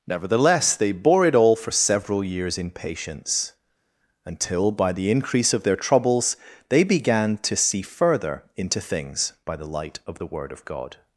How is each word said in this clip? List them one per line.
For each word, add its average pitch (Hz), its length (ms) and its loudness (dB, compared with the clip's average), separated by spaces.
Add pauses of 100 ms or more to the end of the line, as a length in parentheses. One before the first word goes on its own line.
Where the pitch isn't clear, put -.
Nevertheless, 113 680 2
they 101 160 0
bore 151 340 4
it 151 100 4
all 113 200 8
for - 160 -10
several 101 520 0
years 90 340 -4
in 87 140 -6
patience, - 800 -8 (720)
until 90 460 0
by 98 200 0
the 95 200 0
increase 123 420 2
of 113 100 -2
their 95 140 2
troubles 123 580 2 (340)
they 151 140 4
began 117 560 2
to - 160 -4
see - 280 -2
further 110 600 -2 (140)
into 95 240 -4
things 71 520 -6 (120)
by 82 100 -6
the 76 120 -10
light 78 400 -8
of - 140 -12
the 87 80 -8
word 71 260 -8
of - 120 -18
God. 67 320 -10 (200)